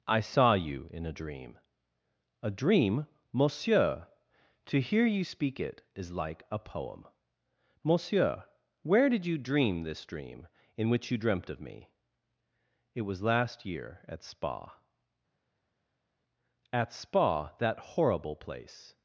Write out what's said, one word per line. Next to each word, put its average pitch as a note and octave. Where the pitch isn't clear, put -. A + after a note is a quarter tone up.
"I A2
saw A#2+
you D2+
in E2
a D#2+
dream." C2+
"A A2+
dream? C3
Monsieur! B2+
To C#3
hear G#3+
you G3+
speak -
it D2+
is F2+
like E2
a G#2+
poem. A#1
Monsieur, D3+
where A3+
did G#3
you E3
dream B2
this D#2
dream C2
in A2
which A#2+
you A#2+
dreamt G2+
of D2+
me?" A1
"It A#2
was G2
last A#2
year, D#2
at D#2+
Spa." G#1+
"At A#2+
Spa F2
that A2+
horrible E2
place?" -